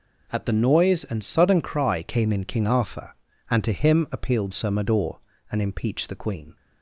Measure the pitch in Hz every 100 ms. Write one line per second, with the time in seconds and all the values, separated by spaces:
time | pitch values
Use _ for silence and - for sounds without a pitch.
0 | _ _ _ 113 - 110 123 156 185 185
1 | - 110 - - 180 185 - 151 131 85
2 | - 120 110 101 95 113 104 123 107 -
3 | - _ _ _ - 113 113 104 156 160
4 | 156 104 - 120 98 - 107 101 101 110
5 | 80 - _ _ - 107 101 - 113 -
6 | - 98 110 90 71 - _ _